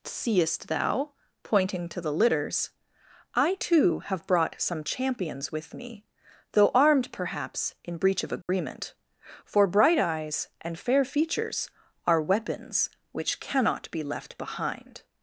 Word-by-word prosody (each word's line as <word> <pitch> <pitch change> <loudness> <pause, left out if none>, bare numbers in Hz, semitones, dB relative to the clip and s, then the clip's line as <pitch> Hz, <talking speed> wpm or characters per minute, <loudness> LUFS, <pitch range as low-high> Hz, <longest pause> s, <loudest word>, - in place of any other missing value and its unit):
Seest 180 -8 0
thou," 270 - 0 0.3
pointing 185 -4 +1
to 175 - -6
the 155 -3 -2
litters, 220 +10 +2 0.6
"I 370 - +4
too 345 +1 +4
have 190 -4 -5
brought 170 -3 +1
some 165 -3 -1
champions 185 - -3
with 155 +1 -7
me, 235 -4 -11 0.5
though 205 -1 +6
armed, 270 -1 +5
perhaps, - - -4
in 170 -1 -7
breach 190 +1 +2
of - - -6
agreement; 175 -5 -4 0.5
for 205 -1 +4
bright 215 - +5
eyes 155 - -1
and 165 0 -6
fair 265 +8 +3
features 320 - -1 0.4
are 165 -2 +5
weapons 195 +8 0 0.2
which - - -2
cannot 265 -5 0
be 155 -2 -4
left 145 - -7
behind." - - -6
190 Hz, 135 wpm, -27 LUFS, 165-255 Hz, 0.6 s, though